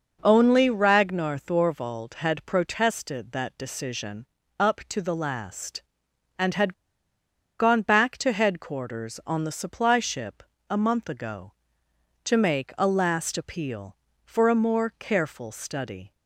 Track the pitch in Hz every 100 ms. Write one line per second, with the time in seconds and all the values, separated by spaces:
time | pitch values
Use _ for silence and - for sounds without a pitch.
0 | _ _ 208 220 240 254 262 214 202 202
1 | 190 185 151 143 - 170 170 151 120 117
2 | 113 - 160 156 - 190 170 - 175 -
3 | - 135 107 135 127 - 131 - 135 120
4 | 107 104 123 _ _ - 202 - - 214
5 | 180 165 151 127 98 - - - _ _
6 | _ _ _ - 185 180 202 - _ _
7 | _ _ _ _ _ _ 226 233 202 214
8 | 247 - 269 202 214 175 - 139 120 113
9 | 113 - - 160 156 - 185 - 233 240
10 | - - 107 _ - _ _ 208 214 240
11 | - 131 117 104 92 _ _ _ _ _
12 | _ _ - 226 202 139 131 - 196 190
13 | 180 165 - - - - 143 110 98 _
14 | _ _ _ - 226 233 226 226 220 _
15 | - 220 214 - 113 - - 143 120 95
16 | 92 _